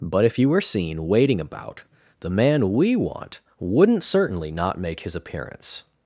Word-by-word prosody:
"But 95 +5 +1
if 115 +1 0
you 130 +2 +4
were 180 +6 +3
seen 80 - -3
waiting 125 +2 +3
about, 75 - -12 0.4
the - - -8
man 120 +2 +2
we 210 - +3
want 220 - -5 0.2
wouldn't 180 - +3
certainly 90 - 0
not 85 +3 -3
make 85 -2 -7
his - - -9
appearance. - - -10
105 Hz, 170 wpm, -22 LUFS, -, 0.4 s, you